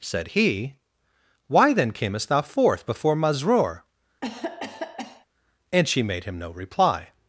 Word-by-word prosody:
Said - - -5
he, 135 - 0 0.7
"Why 280 +2 +6
then 115 - +1
camest 105 +2 -5
thou 140 0 +4
forth 150 - +1
before 155 -1 0
Masrur?"; 155 - +1 1.9
and 180 -2 +3
she 130 - +1
made 95 -4 -5
him 95 -5 -9
no 85 -1 -10
reply. 95 +2 -1
135 Hz, 125 wpm, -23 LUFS, 100-155 Hz, 1.9 s, Why